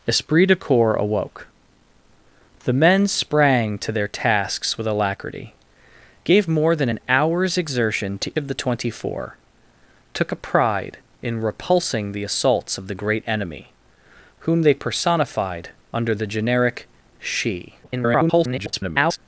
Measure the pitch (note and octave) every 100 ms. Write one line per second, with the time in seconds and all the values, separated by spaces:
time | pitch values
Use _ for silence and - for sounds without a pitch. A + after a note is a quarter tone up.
0 | - - - D#3 F#3 F#3 - B2 A2+ G#2+
1 | G#2 G#2 F#2+ - - _ _ _ _ _
2 | _ _ _ _ _ _ - B2+ D#3+ G3
3 | G3+ - - D3+ C#3+ B2+ A2 G#2 - A2
4 | G#2 - B2 G#2+ F#2+ - - - A2 G#2
5 | G2+ G2 - - - _ _ _ - -
6 | - _ - G3 E3 D#3+ D#3 D#3+ B2+ A2
7 | - C3 D#3 F3 F#3 F3+ D#3 B2+ A2 -
8 | G2 G2 - - C#3 C3 C3+ A#2+ A#2+ -
9 | A2 - - - _ _ _ _ _ _
10 | _ - E3+ - - D#3+ B2 G2+ F#2+ -
11 | _ _ A#2+ A2+ A2 - - F3+ - A2+
12 | G2+ G2+ G2+ - C#3 G#2 - - G2 F#2+
13 | G#2 G#2+ - G#2+ F#2 C#2 - _ _ _
14 | _ - - _ - E3 D#3 C#3 A#2+ -
15 | F3 E3+ C#3 - F#2+ F2 E2+ - _ A#2
16 | A#2 G#2 G#2 G#2+ A2+ B2 B2 - - _
17 | _ _ - - A#2+ F2+ - - - B2+
18 | A#2+ A#2+ E3 E3+ D3+ B2+ G#2 - F#2+ G#2+
19 | D#3 -